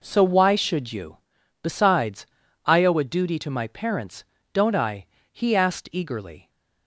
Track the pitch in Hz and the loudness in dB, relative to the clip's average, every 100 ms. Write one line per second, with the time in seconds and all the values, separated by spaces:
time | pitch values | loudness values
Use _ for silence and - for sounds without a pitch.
0 | - 208 185 185 190 202 - 156 120 110 | 0 2 4 4 4 2 -2 -4 -4 -10
1 | 80 - _ _ _ _ 170 - 202 170 | -10 -16 _ _ _ _ -8 2 4 4
2 | 113 98 - _ _ _ - 165 180 160 | 0 -6 -20 _ _ _ 2 4 4 2
3 | 135 175 180 165 151 131 113 - 233 185 | -2 -2 -2 -4 -4 -6 -6 -6 -4 -4
4 | 98 - _ _ _ - 214 196 113 101 | -6 -14 _ _ _ 0 0 0 -2 -4
5 | - _ _ - 240 208 185 - - 180 | -14 _ _ -6 0 2 0 -2 -8 -8
6 | 170 117 95 76 _ _ _ _ | -6 -8 -8 -16 _ _ _ _